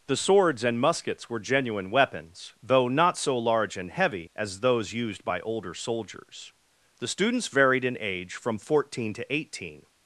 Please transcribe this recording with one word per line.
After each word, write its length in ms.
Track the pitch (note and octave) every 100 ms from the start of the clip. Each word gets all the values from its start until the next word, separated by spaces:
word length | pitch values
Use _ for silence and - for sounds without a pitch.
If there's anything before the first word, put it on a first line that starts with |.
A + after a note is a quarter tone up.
| -
The 100 | C3+
swords 460 | - G3 F3 A#2+
and 160 | A#2+ A#2
muskets 500 | C#3+ E3 - F#2 -
were 100 | A#2
genuine 500 | G2 C3+ B2+ G#2 F#2
weapons, 640 | B2 C3 F2 D#2 - - _
though 260 | A#2 C3 B2
not 300 | C3+ F3 F3
so 200 | D3+ B2+
large 400 | A#2 A2+ G#2 -
and 140 | F2+
heavy 380 | D#3 F#3 G2 E2
as 240 | - G#2+ F#2+
those 340 | B2+ A#2+ F#2
used 300 | A2+ A#2 F#2+
by 160 | - F2+
older 320 | A2 A2+ F#2
soldiers. 800 | D#2+ - A2+ G2+ - - - - _ _ _ _ _
The 80 | A#2+
students 400 | - G#3+ B3 -
varied 380 | C#3 C3+ B2+
in 120 | B2+ B2
age 360 | G#2+ F2+ F#2
from 220 | - B2 A2
fourteen 560 | - D3+ C#3 - A2
to 200 | G#2 -
eighteen. 520 | D3 - - F2 D2+ _ _